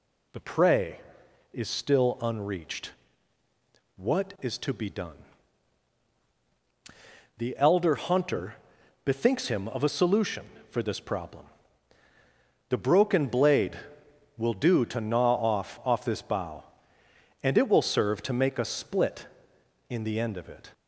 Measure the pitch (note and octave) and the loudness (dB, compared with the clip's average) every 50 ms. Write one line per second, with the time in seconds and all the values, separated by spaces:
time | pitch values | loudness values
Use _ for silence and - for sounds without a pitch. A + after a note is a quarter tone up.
0 | _ _ _ _ _ _ - - _ - - - F3 F3+ D3 A2+ F#2 E2 - - | _ _ _ _ _ _ -16 -14 _ -6 2 4 4 6 6 4 2 -4 -8 -14
1 | - - - - - _ _ _ _ _ - C3+ A2 - - - - - C#3+ C3 | -20 -20 -20 -20 -20 _ _ _ _ _ -8 -8 -6 -6 -6 -8 0 2 4 4
2 | B2+ B2 A#2 - A#2+ A#2 A2+ A2 G2+ G2+ G2+ F2 E2 - - - - - - _ | 4 2 0 0 -4 -4 -2 -2 -4 -4 -4 -6 -6 -8 -10 -10 -10 -14 -18 _
3 | _ _ _ _ _ _ _ _ _ _ _ _ _ _ _ _ _ _ _ - | _ _ _ _ _ _ _ _ _ _ _ _ _ _ _ _ _ _ _ -8
4 | F#2 G#2 D3 F#3 F#3+ F#3+ - _ - A#2+ - - - - B2 - A2 G2 - - | -2 -2 0 0 -2 -6 -10 _ -8 -8 -8 -6 -6 -6 -4 -4 -6 -6 -6 -8
5 | F2+ E2 D2+ D2+ D#2 - _ _ _ _ _ _ _ _ _ _ _ _ _ _ | -10 -10 -12 -20 -20 -20 _ _ _ _ _ _ _ _ _ _ _ _ _ _
6 | _ _ _ _ _ _ _ _ _ _ _ _ _ _ _ _ _ - - - | _ _ _ _ _ _ _ _ _ _ _ _ _ _ _ _ _ -20 -20 -20
7 | - - - - _ _ _ - A#2 B2 B2 - C#3 D3+ F3+ F3+ E3 E3 C#3 - | -20 -20 -20 -20 _ _ _ -6 -6 -6 0 4 4 4 4 6 4 2 0 0
8 | - - F3+ F#3 F3+ - A2 F2+ F2 G#2 - - - _ _ _ _ _ _ _ | 0 0 0 0 0 -2 -4 -4 -6 -8 -12 -16 -20 _ _ _ _ _ _ _
9 | _ C#3 C3 - - B3 C4+ - - - A#2 G2 F#2+ A2 G#2 B2+ C3+ D3 - - | _ -4 -2 2 2 0 0 0 -2 -4 -4 -4 -4 -4 -2 0 -2 -2 2 2
10 | F3+ F3 F#3+ A3 G#3+ - - - - - - - - _ - B2 G#2+ G#2+ G2 - | 2 4 4 2 2 -2 -4 -10 -12 -16 -20 -20 -20 _ -4 -2 -2 -2 -4 -6
11 | - - A2 F#2 E2+ - - E2 - - _ _ _ _ _ _ _ _ _ _ | -6 -6 -6 -6 -6 -10 -16 -20 -20 -20 _ _ _ _ _ _ _ _ _ _
12 | _ _ _ _ _ _ _ _ _ _ _ _ _ _ B2 G#2+ F2+ B2+ D#3+ G3 | _ _ _ _ _ _ _ _ _ _ _ _ _ _ -4 -2 2 4 4 4
13 | G#3 G3+ - E3+ D3 A#2+ A#2 B2 C#3+ D3+ D3 B2 G2+ F2+ - - - - - - | 4 4 2 0 0 0 2 4 4 6 6 4 2 0 -4 -12 -16 -18 -20 -20
14 | _ _ _ _ _ _ _ - A2 A#2 A2 F#2+ C#3 E3+ F#3+ D3 A#2+ - - A#2+ | _ _ _ _ _ _ _ -2 -2 -2 0 2 4 4 4 4 2 0 -2 -6
15 | G#2+ G#2+ A#2 A#2+ B2 A#2+ B2 A#2+ A2+ A2+ G#2+ G2+ F#2+ - - - - B2+ A#2+ A2+ | -2 0 0 2 4 2 2 2 2 0 0 0 -2 -6 -14 -6 0 0 0 0
16 | - B2 A2 - - - G#2+ G2 F2+ E2 D2+ C#2+ - - _ _ _ _ _ _ | 0 -4 -4 -4 -4 -4 -4 -4 -4 -8 -12 -16 -18 -20 _ _ _ _ _ _
17 | _ _ _ _ _ _ _ _ - C3+ C#3 G3+ C4+ G#3+ G#3 D#3+ - - - B2 | _ _ _ _ _ _ _ _ -2 2 2 2 2 4 2 2 2 2 0 0
18 | G#2+ G2+ G#2+ G2+ - - B2 B2 C3+ C3+ - - A2+ - - - - - - G3 | 2 2 0 -2 -4 -4 -2 0 0 -2 -2 -4 -6 -6 -6 -12 -10 -6 -2 0
19 | D3+ - - - - - - _ _ _ _ _ _ _ _ _ _ _ B2 A#2 | 0 0 -2 -8 -20 -20 -20 _ _ _ _ _ _ _ _ _ _ _ -8 -6
20 | A2 A2 G#2+ A2 A#2 A#2 G2+ F2+ D#2+ - D2 - - - - _ _ | -4 -4 -2 -2 -2 -4 -6 -8 -10 -12 -16 -16 -18 -20 -20 _ _